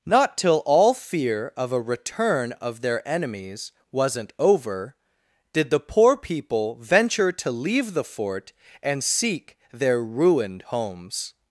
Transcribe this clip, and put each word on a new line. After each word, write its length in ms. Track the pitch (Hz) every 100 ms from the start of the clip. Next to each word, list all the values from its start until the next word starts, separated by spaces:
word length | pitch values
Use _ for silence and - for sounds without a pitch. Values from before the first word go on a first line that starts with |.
Not 320 | - 233 285 -
till 260 | 185 156
all 280 | - 151 214
fear 600 | 254 - 170 123 107 123
of 160 | - 127
a 100 | 127
return 720 | 117 120 - - 226 151 120
of 280 | - 120 117
their 260 | 123 117 -
enemies 640 | 170 143 104 95 101 - _ _
wasn't 420 | 127 135 127 104 -
over, 560 | 165 196 120 95 110 _ _ _ _ _ _
did 160 | 160 143
the 100 | 147
poor 380 | - - 226 277
people 600 | - 160 - 113 107 120
venture 520 | 113 185 233 - 185
to 200 | 175 147
leave 420 | 120 151 254 226
the 100 | 165
fort 500 | 120 - 101 98 - _ _ -
and 220 | 139 139
seek 540 | - - 233 165 - _ _
their 300 | 120 131 123
ruined 640 | 113 117 175 151 101 92
homes. 680 | - 123 107 90 90 - - _ _